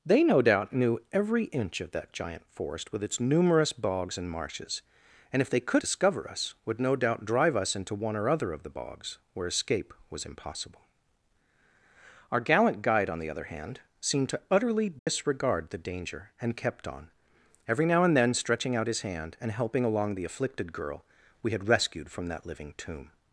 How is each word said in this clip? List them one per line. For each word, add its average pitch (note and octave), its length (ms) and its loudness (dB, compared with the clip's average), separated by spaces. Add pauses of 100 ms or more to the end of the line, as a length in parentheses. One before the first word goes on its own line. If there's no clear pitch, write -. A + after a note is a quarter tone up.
They, A3+ 180 6
no A3 180 6
doubt, G#2 320 6
knew B2 260 4 (120)
every G#3+ 340 0
inch G#2+ 340 -4
of F2 120 -8
that - 220 -8
giant E2+ 300 -8 (120)
forest D#2 360 -6
with G#2 120 -4
its - 160 -6
numerous D#3 520 4
bogs F#2 460 -2
and F2 140 -6
marshes, - 500 -8 (500)
and C3+ 100 0
if B2+ 80 0
they - 100 2
could - 240 2
discover F3+ 500 0
us - 240 -8 (120)
would A2+ 160 -4
no C3 160 2
doubt A#2 280 0
drive B2+ 300 2
us F#2+ 200 0
into G2 200 -4
one G#2+ 220 -2
or G#2+ 120 0
other C#3 220 0
of D2+ 120 -8
the - 60 -12
bogs, B1+ 500 -12 (160)
where F2+ 120 -4
escape - 460 -2 (180)
was D#2 140 -10
impossible. - 560 -14 (1500)
Our A#2+ 100 2
gallant D#3 420 4
guide, A2 260 4
on E2 120 -4
the D#2 80 -4
other D#2 160 -6
hand, E2 340 -10 (220)
seemed C3+ 300 0
to - 100 -4 (100)
utterly G#3+ 380 2
disregard C3 840 -2
the F2+ 80 -8
danger F2+ 600 -8
and A#2 160 -2
kept - 300 -4
on, C#2+ 220 -10 (600)
every A#2 160 2
now E3+ 180 4
and E3+ 140 6
then A#2+ 180 6
stretching B2 400 0
out A2+ 140 0
his A2 120 -4
hand E2 400 -8
and A2+ 100 -4
helping B2 340 -2
along G#2 300 0
the F#2 100 -4
afflicted F#2 480 -4
girl D2 320 -8 (360)
we G#2+ 120 0
had G2 160 -4
rescued G#2 420 2
from F2+ 160 -6
that E2 180 -6
living D2+ 320 -10
tomb. C#2+ 340 -12 (220)